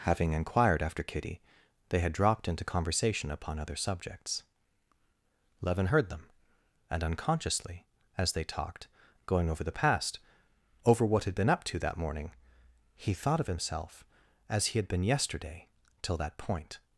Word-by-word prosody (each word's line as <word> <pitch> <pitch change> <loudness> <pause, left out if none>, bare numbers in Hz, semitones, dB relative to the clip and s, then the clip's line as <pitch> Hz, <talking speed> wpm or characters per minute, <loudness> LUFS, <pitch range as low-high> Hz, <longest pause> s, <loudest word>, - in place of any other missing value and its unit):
Having 85 -1 +3
inquired 95 +7 +4
after 80 +2 -2
Kitty, - - -7 0.5
they 90 - +3
had 85 -1 +1
dropped 105 +7 +3
into 85 -2 -2
conversation 85 +1 +1
upon 75 +1 -6
other 75 +3 -7
subjects. 95 -3 -3 1.2
Levin 90 +2 +1
heard - - +4
them, - - -11 0.6
and 80 0 -2
unconsciously, 85 - -1 0.3
as 90 -2 +3
they 80 -3 -2
talked, - - -7 0.4
going 85 -3 +2
over 80 - -3
the - - -4
past, - - +2 0.6
over 115 0 +7
what 110 -1 +3
had 100 - -3
been - - +2
up - - +4
to - - -3
that - - -2
morning, 80 -1 -5 0.6
he 105 - -2
thought 140 - +1
of 140 - -2
himself 90 -3 -4 0.4
as 105 -3 +3
he 115 - 0
had 105 - 0
been 90 -2 -1
yesterday 140 +7 0 0.3
till 85 - -1
that 80 -3 -5
point. - - -6
90 Hz, 155 wpm, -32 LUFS, 80-105 Hz, 1.2 s, over